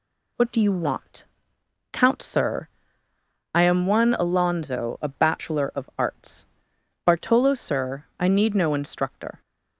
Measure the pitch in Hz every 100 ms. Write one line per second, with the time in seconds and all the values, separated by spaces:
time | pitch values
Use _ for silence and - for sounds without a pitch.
0 | _ _ _ - 240 233 208 185 160 131
1 | _ - _ _ _ _ _ _ _ -
2 | 254 - - - 123 69 - _ _ _
3 | _ _ _ _ _ 170 175 180 185 214
4 | 233 240 175 180 175 175 143 123 117 -
5 | 147 - 156 160 - 156 139 143 - -
6 | 123 _ - - _ _ _ _ _ _
7 | - 170 - 233 269 277 - 139 131 139
8 | - _ 180 196 220 202 160 147 143 -
9 | 135 _ - - _ _ _